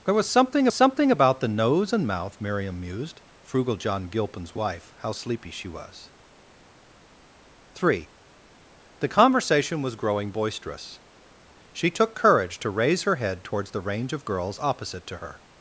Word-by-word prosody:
There 190 - +2
was 215 -1 +3
something 255 +2 +4
something 265 +3 +5
about 130 - +5
the 125 - -1
nose 120 - +2
and 225 -5 +1
mouth 95 +1 -5
Miriam 100 -3 -5
mused... 95 - -9 0.2
frugal 125 -5 -2
John 100 -2 -4
Gilpin's 90 -5 -6
wife 105 -6 -5
how - - -5
sleepy 115 -7 -7
she - - -10
was. - - -15 1.6
Three - - 0 0.9
The - - 0
conversation 200 - +4
was 130 -4 -4
growing 105 -1 -2
boisterous. 110 0 -6 0.7
She 170 - 0
took 225 +5 +1
courage 95 - +4
to 110 -3 -4
raise 170 +9 +2
her 195 - +2
head 95 -6 -4
towards 100 -1 -5
the 105 - -5
range 105 +6 -5
of 150 -2 -7
girls 95 +2 -4
opposite - - -4
to - - -10
her. - - -14
115 Hz, 155 wpm, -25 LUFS, -, 1.6 s, something